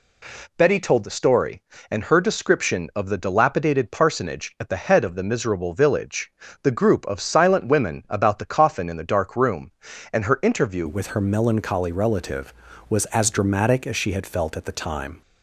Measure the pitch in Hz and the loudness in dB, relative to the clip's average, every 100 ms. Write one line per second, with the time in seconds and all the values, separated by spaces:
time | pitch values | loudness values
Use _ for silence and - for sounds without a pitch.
0 | _ _ - - - - 175 202 - 127 | _ _ -20 -18 -20 2 4 4 2 2
1 | 101 - 139 120 69 - _ - - 110 | 2 0 4 4 2 -6 _ -20 -6 -6
2 | - 165 202 - - 170 - 101 82 104 | 2 2 2 -4 0 0 2 -4 -4 -6
3 | 95 98 98 95 131 165 151 135 113 - | -4 -4 0 2 2 2 0 0 -2 0
4 | 160 - 85 71 - _ 104 92 - 190 | 0 0 -8 -8 -12 _ -8 -8 2 2
5 | 104 87 95 120 117 98 87 85 147 85 | 2 -4 -4 -2 -2 -2 -4 2 2 2
6 | - - - _ - - 143 117 220 139 | -4 -10 -10 _ -20 -4 -2 2 2 2
7 | - 101 - 156 180 190 117 147 98 73 | 0 -6 0 4 4 2 2 2 2 -6
8 | - 92 110 104 - - 156 - 85 82 | -8 0 2 0 -4 2 2 2 -6 -8
9 | 80 101 92 117 127 85 67 _ - - | 0 0 0 0 0 0 -10 _ -20 -20
10 | - 113 104 135 214 - 127 92 80 95 | -6 -4 0 2 2 0 -2 -2 -4 -4
11 | 92 110 98 104 117 110 - 95 90 87 | -4 -2 0 2 2 0 0 -2 -2 0
12 | 110 101 - 67 69 _ - - - 110 | 0 -2 -4 -8 -10 _ -20 -20 -4 -2
13 | - 113 107 - 98 98 113 131 135 120 | 0 0 0 0 0 2 2 2 -2 -4
14 | 107 92 - 90 80 90 - - 85 76 | -4 -4 -4 -4 -4 -6 -10 -8 -6 -6
15 | 69 - _ _ | -8 -14 _ _